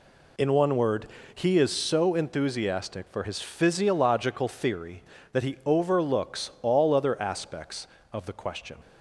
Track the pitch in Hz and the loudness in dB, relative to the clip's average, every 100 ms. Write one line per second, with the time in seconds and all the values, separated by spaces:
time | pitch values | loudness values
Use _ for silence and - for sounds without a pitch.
0 | _ _ - - 135 139 143 131 117 107 | _ _ -20 -2 2 4 4 4 2 0
1 | - - - - 180 185 131 - - 160 | -6 -20 -20 -4 2 4 4 0 -2 2
2 | 180 170 151 143 139 123 104 92 - 95 | 2 0 -2 -2 -2 0 -2 -2 -6 -12
3 | - 107 101 98 - - 170 170 202 175 | -8 -6 -6 -8 -10 2 2 2 0 4
4 | 123 117 123 123 127 - 131 92 85 92 | 4 4 0 -2 -6 -2 -4 -2 -8 -16
5 | - - - 131 131 135 143 160 175 185 | -20 -20 -6 -4 -4 -4 0 2 2 0
6 | 151 123 85 - - - 117 131 156 139 | 2 0 -2 -8 -12 -6 0 2 4 2
7 | 139 113 104 92 - 85 - - - - | 2 -2 -4 -6 -10 -14 -12 -16 -16 -20
8 | _ 110 95 - 95 85 - - - - | _ -10 -10 -8 -8 -8 -14 -18 -20 -20